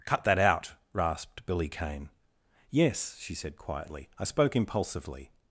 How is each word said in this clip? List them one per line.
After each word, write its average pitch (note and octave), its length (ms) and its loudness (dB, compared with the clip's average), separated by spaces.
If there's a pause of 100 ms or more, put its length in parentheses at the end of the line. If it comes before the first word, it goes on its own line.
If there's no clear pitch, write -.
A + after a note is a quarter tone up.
"Cut - 180 0
that F#2+ 160 6
out!" F#2+ 360 4 (180)
rasped - 520 -2
Billy F2 240 0
Kane. D2 400 -6 (600)
"Yes," C#3+ 500 2
she - 140 -12
said D#2 240 -8
quietly, D2+ 600 -10
"I - 60 -6
spoke C#3+ 320 2
impulsively. E2+ 760 -2 (200)